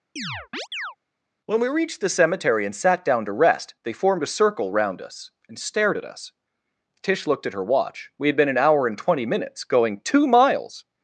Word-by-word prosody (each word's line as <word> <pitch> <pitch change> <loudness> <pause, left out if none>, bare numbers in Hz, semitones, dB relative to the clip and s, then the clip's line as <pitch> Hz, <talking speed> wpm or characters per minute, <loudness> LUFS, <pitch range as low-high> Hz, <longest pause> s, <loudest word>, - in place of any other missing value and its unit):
When 220 +3 0
we 245 - +1
reached 320 +4 -3
the - - -1
cemetery 175 - +2
and 100 +1 -5
sat 180 - +1
down 115 -3 +1
to 100 - -6
rest - - +2
they 115 - -5
formed 190 - 0
a - - -4
circle 210 - +1
round 105 -3 -1
us - - -15 0.2
and 115 - -18
stared 215 - 0
at 465 - -8
us. - - -14 0.7
Tish 190 0 -2
looked 140 -3 -1
at - - -5
her 95 -1 -5
watch. - - -2
We 145 - -3
had 145 -1 +2
been 150 -2 +4
an 130 - 0
hour 150 -2 +4
and 110 -3 -4
twenty 170 -9 0
minutes - - -5
going 110 -4 +1
two 285 - +3
miles! 250 0 +3
155 Hz, 195 wpm, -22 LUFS, -, 0.7 s, been